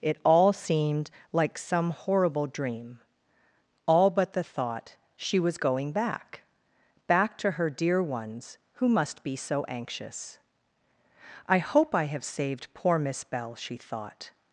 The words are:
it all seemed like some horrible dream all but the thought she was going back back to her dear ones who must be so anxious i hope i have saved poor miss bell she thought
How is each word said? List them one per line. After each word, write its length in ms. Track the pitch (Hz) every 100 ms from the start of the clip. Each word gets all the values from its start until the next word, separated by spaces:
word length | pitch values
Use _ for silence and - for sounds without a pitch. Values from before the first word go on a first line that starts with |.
it 160 | 147 156
all 300 | - 165 190
seemed 580 | 196 - 156 151 151 147 - -
like 260 | 165 151 -
some 340 | - 175 170
horrible 580 | 156 - 196 180 147 147
dream 520 | 143 135 117 120 120 _ _ _ _ _ _ _ _ -
all 220 | 165 196
but 220 | 180 185
the 100 | 185
thought 520 | 170 - 120 113 - - _ _
she 220 | - 190
was 180 | 170 165
going 340 | 143 131 143
back 520 | 165 226 - - - _ _ _ _ _ _ -
back 320 | 175 220 -
to 120 | 202
her 200 | 156 165
dear 320 | 131 165 185
ones 560 | 170 123 110 113 - - _
who 120 | - 254
must 360 | 220 147 -
be 120 | 143
so 300 | 131 - 143
anxious 720 | - 123 117 - 110 - - - _ _ _ _ _ _ _ _ - - -
i 100 | 185
hope 380 | - 294 311
i 80 | 190
have 200 | 147 143
saved 480 | - - 139 139 -
poor 240 | - 180 165
miss 240 | 139 131
bell 320 | - 123 117
she 220 | 117 - 120
thought 520 | - 117 104 - - _ _